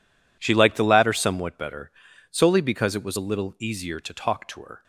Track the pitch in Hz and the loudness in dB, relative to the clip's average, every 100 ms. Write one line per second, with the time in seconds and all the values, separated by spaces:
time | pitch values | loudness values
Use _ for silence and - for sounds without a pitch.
0 | _ _ _ _ - 110 110 - 107 107 | _ _ _ _ 0 4 4 4 4 6
1 | 113 - 104 92 87 - 76 73 71 _ | 4 0 -2 -2 -6 -8 -12 -10 -18 _
2 | - _ _ - 170 190 135 110 104 101 | -20 _ _ 2 4 4 0 -2 -2 -2
3 | 98 98 98 104 98 - 113 104 90 80 | -6 -8 -6 -6 -6 -8 -8 -8 -8 -10
4 | - - - 104 - - 69 57 | -12 -6 -4 -4 -8 -18 -18 -20